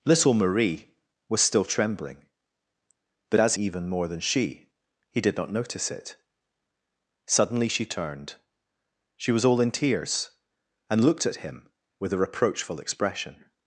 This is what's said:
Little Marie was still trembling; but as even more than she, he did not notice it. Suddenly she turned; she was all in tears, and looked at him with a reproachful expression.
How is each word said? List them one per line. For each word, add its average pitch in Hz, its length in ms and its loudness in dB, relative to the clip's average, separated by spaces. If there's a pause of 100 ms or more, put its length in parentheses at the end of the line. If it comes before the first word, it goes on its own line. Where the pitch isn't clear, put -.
Little 156 300 6
Marie 95 540 2 (420)
was 110 120 0
still 104 220 2
trembling; 90 640 -4 (1040)
but 104 100 4
as 110 200 4
even 92 320 -4
more 90 180 -2
than 82 140 -6
she, 95 480 -2 (420)
he 113 120 -2
did 101 160 2
not 90 120 -6
notice 117 400 -6
it. - 260 -14 (1080)
Suddenly 117 440 0
she 110 180 -4
turned; 73 480 -8 (840)
she - 160 -2
was 117 140 4
all 123 120 6
in 120 120 2
tears, - 640 -4 (580)
and 110 120 4
looked 151 220 2
at - 160 -4
him 67 300 -14 (280)
with 95 140 -4
a 95 60 0
reproachful 95 600 -2
expression. - 680 -8 (200)